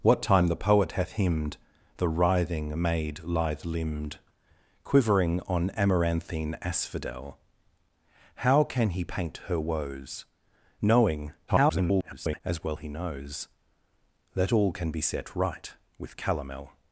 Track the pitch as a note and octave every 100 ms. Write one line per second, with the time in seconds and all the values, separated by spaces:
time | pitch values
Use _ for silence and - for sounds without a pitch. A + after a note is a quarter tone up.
0 | G#2 - - F#2+ F2 E2 G#2 G#2 F#2 -
1 | F2+ - F#2 D#2+ D2+ - _ _ _ -
2 | F2 D#2+ F2 F#2 E2 E2 D2+ D2+ E2+ E2
3 | D#2 D2+ E2 E2+ D#2+ D2+ E2+ E2 D#2+ D2+
4 | D2+ - _ _ _ _ _ _ - C#3
5 | A2 G2 F2 F2 - F2+ F2+ - G2 F2+
6 | E2+ E2 - D#2+ D#2 E2 F2+ - - E2
7 | C#2 B1+ C#2 - _ _ _ _ _ _
8 | _ _ - - B2+ C#3+ D3 B2+ A2 F2
9 | F2 - E2 - - E2+ D#2+ D#2+ C#2 C2+
10 | C2+ - - _ _ _ _ _ G#2 A#2+
11 | G#2 D#2 D2 - - G2 D3 F2 F2+ G2
12 | - - E2 D2+ F2 F2 D#2+ D#2 D2+ D2+
13 | F2 C#2+ C#2+ C#2+ - _ _ _ _ _
14 | _ _ _ - F#2+ A2+ G2+ E2 E2 D#2
15 | - D2 - F2+ F#2 D#2+ - - _ _
16 | - - - D#2+ C2+ C2+ C#2 _ _